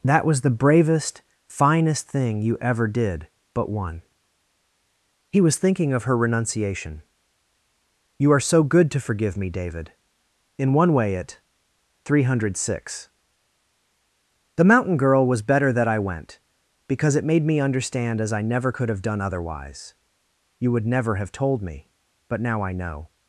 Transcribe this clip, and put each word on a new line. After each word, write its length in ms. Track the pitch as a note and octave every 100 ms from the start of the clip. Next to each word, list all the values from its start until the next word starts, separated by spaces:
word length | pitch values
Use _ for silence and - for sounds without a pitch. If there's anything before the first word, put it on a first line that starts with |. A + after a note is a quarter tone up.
"That 220 | C3 D3
was 160 | D#3 C#3+
the 160 | C#3 A#2
bravest, 640 | C#3 D#3+ D#3 D#3+ - - _ _
finest 600 | _ - C#3+ D#3+ D#3+ D3+ -
thing 340 | C#3 B2 G#2+
you 160 | A2 A2+
ever 280 | A#2+ A#2 A2+
did, 400 | A#2 A2 E2 D#2+ _ _
but 160 | - -
one." 340 | G#2+ F2+ E2+ _ _ _ _ _ _ _ _ _ _ _ _ _
He 80 | G3+
was 160 | E3+ -
thinking 360 | F#3+ F#3 D3+
of 120 | B2+
her 120 | B2 A#2+
renunciation. 880 | A#2 A2+ A2+ A2 G2+ F#2+ E2 D2+ _ _ _ _ _ _ _ _ _ _ _ _
"You 140 | C#3
are 100 | C#3+
so 220 | - E3+
good 300 | C#3+ E3+ E3
to 80 | C#3
forgive 360 | - G#2 G#2+ F#2+
me, 120 | F#2+
David. 440 | F2+ F2+ E2 D#2 _ _ _ _ _ _ -
In 160 | C3+
one 200 | C#3+ F3
way 220 | C#3 G#2+
it, 260 | F#2 - - _ _ _ _ _ _
three 180 | - D3
hundred 340 | B2+ B2+ G#2+ F#2
six 520 | - G2 - - - _ _ _ _ _ _ _ _ _ _ _ _ _ _
The 100 | -
Mountain 340 | F3+ A#3+ F#3 D#3+
Girl 280 | C3+ C3+ B2+
was 160 | B2
better 300 | G#2 C#3 C#3
that 160 | A#2+ A2+
I 100 | A2
went, 400 | G2 E2 - - _ _ _ _ -
because 300 | C3+ D3+ C#3+
it 80 |
made 200 | D3 E3
me 140 | D3+ D3+
understand 640 | C3+ C3 - C3 A#2+ A2
as 100 | A2
I 100 | A2
never 300 | G#2+ B2 B2+
could 220 | - A#2
have 120 | G2+
done 200 | G#2+ G#2
otherwise. 720 | G2 F2+ E2+ D2+ C#2 C#2+ - _ _ _ _ _ _ _
You 120 | B2
would 140 | A#2+ A2
never 300 | B2+ A2+ G2
have 160 | G2
told 300 | - C3+ C3
me, 260 | F#2 D2 _ _ _ _ _
but 140 | A2+
now 220 | A#2 A2
I 100 | G2
know." 340 | F2+ F2 D2+ D#2+ _